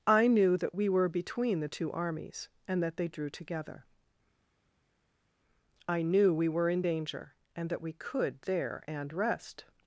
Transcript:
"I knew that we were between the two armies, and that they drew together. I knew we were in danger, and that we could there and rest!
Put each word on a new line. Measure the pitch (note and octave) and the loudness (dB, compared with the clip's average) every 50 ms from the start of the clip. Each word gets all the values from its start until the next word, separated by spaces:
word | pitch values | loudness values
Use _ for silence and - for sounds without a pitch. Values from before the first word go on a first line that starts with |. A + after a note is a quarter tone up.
| _ | _
"I | - G#3+ G#3+ A3+ | 4 4 6 6
knew | B3 A#3+ G#3+ G3 F#3 F3+ | 6 6 6 6 4 4
that | F3+ - - - | 2 0 -4 -2
we | F#3 G#3 G3+ | -2 0 2
were | F#3 F#3 F#3 F3+ | 2 2 2 2
between | E3 F3 F3 - - A#3+ B3 B3 G3 D#3+ | 0 -2 -4 -4 -4 -2 0 0 0 0
the | D3+ D3 | -2 -4
two | - - E3+ D#3 | -4 -4 -6 -4
armies, | - - F3 E3+ D#3+ D#3 - - - - - - _ _ _ | -2 -4 -4 -4 -4 -6 -8 -10 -12 -12 -14 -14 _ _ _
and | - F#3 F#3 | -2 0 0
that | E3+ E3 E3 | 0 0 -2
they | - F3 | -2 -4
drew | E3 - - D3 D3 | -4 -4 -6 -6 -6
together. | - - E3 - E3+ D#3+ D3+ - - - - _ _ _ _ _ _ _ _ _ _ _ _ _ _ _ _ _ _ _ _ _ _ _ _ _ _ _ _ _ _ _ _ _ _ _ _ _ _ _ - | -6 -10 -10 -8 -6 -6 -6 -8 -12 -14 -16 _ _ _ _ _ _ _ _ _ _ _ _ _ _ _ _ _ _ _ _ _ _ _ _ _ _ _ _ _ _ _ _ _ _ _ _ _ _ _ -4
I | - E3+ E3+ | -2 -2 0
knew | E3 E3 F3+ G3 G3+ F#3+ E3 | 2 2 4 6 6 6 6
we | D#3 E3 E3 | 4 2 2
were | D#3 E3+ E3+ E3+ | 2 2 2 2
in | F3+ F3+ | 2 2
danger, | F3+ F3 E3 D#3+ D#3 D3+ - - - - _ _ _ _ _ | 0 0 0 -2 -4 -6 -8 -10 -12 -14 _ _ _ _ _
and | - E3+ D#3+ | -6 -4 -4
that | E3 - | -4 -4
we | D#3 E3 | -4 -8
could | D#3+ _ - - - C4+ F#3 C#3+ B2+ C3 | -10 _ -12 -6 -2 0 0 0 -2 -4
there | - - F#3+ F3+ C#3 A#2 - - - - | -4 -2 0 0 0 -2 -4 -8 -8 -8
and | D#3 D3 C#3+ C#3+ | -6 -6 -6 -6
rest! | D3+ F3 G#3 A#3+ F3+ D#3 - - - - - _ _ _ _ | -2 -2 0 0 0 -4 -6 -16 -18 -18 -20 _ _ _ _